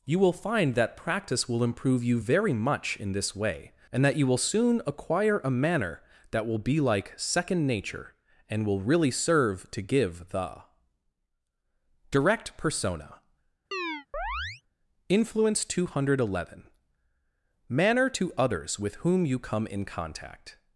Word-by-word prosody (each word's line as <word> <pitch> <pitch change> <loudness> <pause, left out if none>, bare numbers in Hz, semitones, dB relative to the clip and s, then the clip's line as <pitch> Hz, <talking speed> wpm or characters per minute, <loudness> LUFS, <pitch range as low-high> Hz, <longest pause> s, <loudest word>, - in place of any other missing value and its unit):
You 155 +5 +1
will 190 -2 +5
find 180 - 0
that 120 - +1
practice 195 -13 -1
will 120 -1 0
improve 120 +1 +1
you 120 0 +2
very 150 - +2
much 110 0 -1
in 100 -3 -6
this 100 0 -2
way, 105 +1 -4 0.2
and 125 +4 +2
that 140 +2 +5
you 145 -3 +3
will 125 -1 +3
soon 230 - +3
acquire 200 +8 +1
a 135 - -3
manner 150 +6 0 0.3
that 110 -1 -1
will 115 -1 -2
be 130 +9 0
like 105 -9 0
second 175 -3 +1
nature, 110 -7 -4 0.3
and 110 0 -2
will 100 -1 0
really 145 - +3
serve 115 - +2
to 110 - -6
give 90 -6 -1
the 95 -1 -6 1.5
Direct 210 +11 +2
Persona! - - -3 1.9
Influence 220 +2 +3
two 180 0 -1
hundred 140 -3 +1
eleven 95 -8 -4 1.0
Manner 225 - +4
to 190 -9 -2
others 130 - 0
with 105 0 -4
whom 180 +1 +2
you 130 -4 0
come 110 -2 -4
in 100 -1 -6
contact. 80 -4 -11
130 Hz, 140 wpm, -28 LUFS, 110-180 Hz, 1.9 s, will